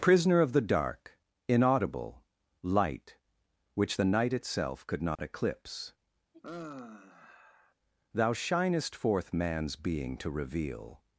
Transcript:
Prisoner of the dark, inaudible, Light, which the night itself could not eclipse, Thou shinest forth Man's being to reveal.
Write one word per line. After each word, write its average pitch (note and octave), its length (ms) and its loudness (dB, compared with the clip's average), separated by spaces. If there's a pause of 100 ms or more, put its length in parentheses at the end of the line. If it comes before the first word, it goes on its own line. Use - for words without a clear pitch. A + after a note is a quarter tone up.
Prisoner F3+ 400 6
of C#3 100 4
the C#3 100 4
dark, D#2+ 540 -2 (320)
inaudible, A2+ 760 2 (400)
Light, F#2 540 -2 (580)
which G2+ 240 0
the G2+ 80 2
night A2+ 280 2
itself D2+ 540 -4
could D2+ 160 -4
not D#2+ 200 -2
eclipse, - 720 -6 (2250)
Thou A2+ 180 2
shinest F3 640 -2
forth G2 400 0
Man's D#2+ 420 -2
being C#2+ 420 -4
to E2+ 120 -6
reveal. C2+ 720 -6 (160)